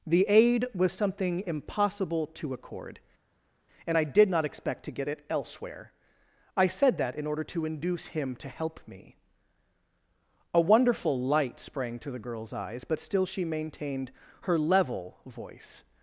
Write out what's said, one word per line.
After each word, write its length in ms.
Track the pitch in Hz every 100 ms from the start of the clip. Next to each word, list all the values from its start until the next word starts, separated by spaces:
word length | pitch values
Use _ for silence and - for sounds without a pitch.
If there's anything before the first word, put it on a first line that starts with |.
"The 200 | - 175 202
aid 380 | 214 240 240 247
was 200 | 175 180
something 520 | - 196 - 185 175 180
impossible 800 | 151 - - 202 - 170 165 156
to 260 | - 143
accord, 460 | 127 - 98 90 92 _ _ _ _ _ _ _ _ -
and 120 | 165
I 80 |
did 240 | 156 196 208
not 160 | 175
expect 400 | 151 - - 127
to 60 | -
get 180 | 131 139
it 160 | 151 -
elsewhere. 640 | 156 127 - 92 80 113 _ _ _ _ _ _ -
I 100 | 190
said 320 | - 277 156
that 160 | 127
in 120 | 147 147
order 180 | 151
to 200 | 151 175
induce 420 | 156 156 175 175 -
him 280 | 156 135
to 140 | 123 -
help 320 | - 160 - -
me." 300 | 95 - _ _ _ _ _ _ _ _ _ _ _ _ _ _
A 60 | 170
wonderful 580 | 165 220 247 220 165 131
light 420 | 127 151 131 -
sprang 380 | - 143 120 117
to 120 | 147
the 80 | 123
girl's 360 | 120 117 110
eyes, 280 | 117 92 120
but 160 | - 156
still 280 | - 190 180
she 180 | -
maintained 680 | 170 156 156 - 147 135 131 - - -
her 160 | - 165
level 600 | 156 185 139 104 90 - 131
voice. 560 | 120 98 101 - - _ _